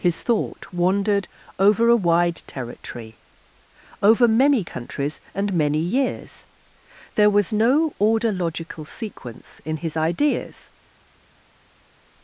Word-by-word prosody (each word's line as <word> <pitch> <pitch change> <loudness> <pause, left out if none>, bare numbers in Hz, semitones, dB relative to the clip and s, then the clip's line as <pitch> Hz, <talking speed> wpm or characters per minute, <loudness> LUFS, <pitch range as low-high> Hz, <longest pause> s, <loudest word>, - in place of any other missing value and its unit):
His 175 -2 0
thought 230 -4 -2
wandered 195 +2 +1 0.3
over 210 +4 +4
a 235 - +6
wide 170 -3 +2
territory; 120 -3 -8 0.8
over 225 +4 +5
many 260 +1 +4
countries 140 -2 -5
and 195 0 -2
many 150 -2 +1
years. 240 - -2 0.7
There 210 0 +5
was 205 -3 +2
no 260 +9 +2
order 225 +1 +2
logical 165 -4 -4
sequence 155 - -9
in 155 +1 -3
his 160 0 -5
ideas. 170 - -1
195 Hz, 110 wpm, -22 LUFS, 160-225 Hz, 0.8 s, a